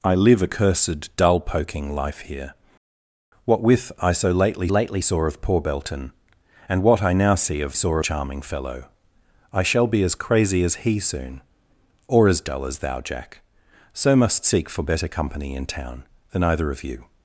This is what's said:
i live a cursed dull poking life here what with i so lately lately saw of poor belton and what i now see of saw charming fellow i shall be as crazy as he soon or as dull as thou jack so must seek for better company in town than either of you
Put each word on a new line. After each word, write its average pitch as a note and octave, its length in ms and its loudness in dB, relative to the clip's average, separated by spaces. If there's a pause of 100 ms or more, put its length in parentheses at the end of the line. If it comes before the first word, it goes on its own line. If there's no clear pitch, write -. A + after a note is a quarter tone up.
i F#2 120 2
live G#2 260 6
a F2+ 60 0
cursed F2 680 -2
dull F2 240 4
poking D2 540 -6
life C#2+ 280 -6
here C2+ 340 -12 (920)
what A2+ 160 2
with A#2+ 380 4
i F2+ 140 2
so F2+ 180 0
lately F#2 360 0
lately G2 340 0
saw E2 280 0
of - 160 -6
poor F2+ 180 0
belton C#2+ 520 -6 (560)
and F#2 160 0
what A2 180 4
i F#2 100 2
now G2 220 4
see D2+ 280 -2
of D2 160 -6
saw D#2+ 300 -2
charming C#2 400 -6
fellow C2 460 -10 (680)
i F#2+ 80 0
shall A#2+ 260 2
be G#2+ 160 2
as F2+ 100 0
crazy G2 480 2
as E2+ 220 -2
he G#2+ 160 0
soon C2 400 -6 (680)
or A#2 220 6
as F2 140 2
dull C2+ 240 -8
as C2+ 140 -8
thou C2 200 -6
jack - 400 -12 (540)
so C#3 200 2
must B2 300 2
seek F2+ 240 0
for - 140 -6
better D#2+ 260 -2
company C#2+ 460 -6
in C2+ 100 -6
town B1+ 400 -12 (280)
than F2+ 120 0
either D#2+ 260 0
of C2+ 140 -8
you B1 220 -12 (200)